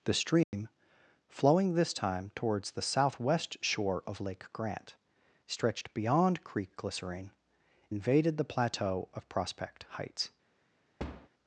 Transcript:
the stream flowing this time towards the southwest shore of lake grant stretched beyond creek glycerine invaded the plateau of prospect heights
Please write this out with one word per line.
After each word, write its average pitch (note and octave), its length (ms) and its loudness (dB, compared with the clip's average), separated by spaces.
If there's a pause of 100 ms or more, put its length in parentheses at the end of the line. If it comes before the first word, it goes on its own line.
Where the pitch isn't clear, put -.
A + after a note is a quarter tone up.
the G#2+ 100 4
stream C3+ 520 2 (600)
flowing F3 460 4
this E3+ 180 2
time F#2+ 400 -2
towards G#2+ 380 -2
the - 100 -6
southwest C3+ 800 0
shore F#2+ 440 -2
of G#2 120 -8
lake G2 320 -8
grant - 440 -6 (520)
stretched - 460 -2
beyond D#3+ 520 2
creek - 320 -6
glycerine F#2+ 540 -8 (580)
invaded C#3+ 480 2
the D3+ 80 -2
plateau G2+ 720 -2
of - 160 -12
prospect - 600 -4
heights - 420 -8 (1160)